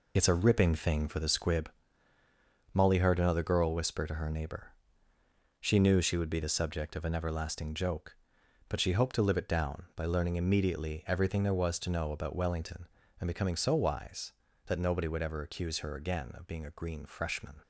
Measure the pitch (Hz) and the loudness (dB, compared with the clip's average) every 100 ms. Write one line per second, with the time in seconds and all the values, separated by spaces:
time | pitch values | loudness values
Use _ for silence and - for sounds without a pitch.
0 | _ 98 - 87 107 113 90 80 - 78 | _ 2 4 4 4 6 4 4 0 0
1 | 76 78 78 - 90 82 78 _ _ _ | -2 -2 -2 -2 0 0 -2 _ _ _
2 | _ _ _ _ _ _ _ 98 95 92 | _ _ _ _ _ _ _ 4 6 6
3 | 92 87 87 82 82 90 82 82 80 - | 6 4 4 2 2 2 2 0 -4 -4
4 | 78 80 78 78 78 - - - _ _ | -4 -4 -4 -4 -6 -8 -12 -20 _ _
5 | _ _ _ _ _ _ - 104 98 95 | _ _ _ _ _ _ 2 6 6 6
6 | 85 87 82 82 78 - 80 80 76 80 | 4 -2 -2 -2 -2 -2 -2 -2 -6 -4
7 | 80 82 80 80 78 - 78 78 90 80 | -4 -2 -2 -4 -6 -6 -6 -2 -2 -4
8 | - - _ _ _ _ _ - 95 90 | -10 -20 _ _ _ _ _ -2 2 2
9 | 127 - 101 90 - 85 73 - - - | 2 2 2 2 0 -2 -2 -6 -12 -6
10 | 82 87 87 87 90 101 95 80 78 78 | 0 0 0 0 2 4 2 -2 -6 -6
11 | - 90 95 101 101 92 87 - - 85 | -4 0 2 2 0 2 0 -2 -2 -2
12 | 78 76 80 85 90 85 82 - 85 _ | -2 -4 -4 -2 -2 -2 -6 -12 -16 _
13 | _ - 87 82 95 85 - 160 82 71 | _ -8 -6 -2 -2 0 0 2 0 -2
14 | - - - _ _ _ - 87 90 87 | -10 -12 -14 _ _ _ -4 0 2 0
15 | 82 80 80 78 73 - 85 78 78 69 | 0 -2 -4 -4 -8 -4 -4 -4 -6 -6
16 | 80 87 62 65 85 82 78 - 82 78 | -4 -4 -6 -12 -10 -8 -8 -8 -8 -8
17 | - - - - 78 76 | -12 -8 -6 -6 -10 -16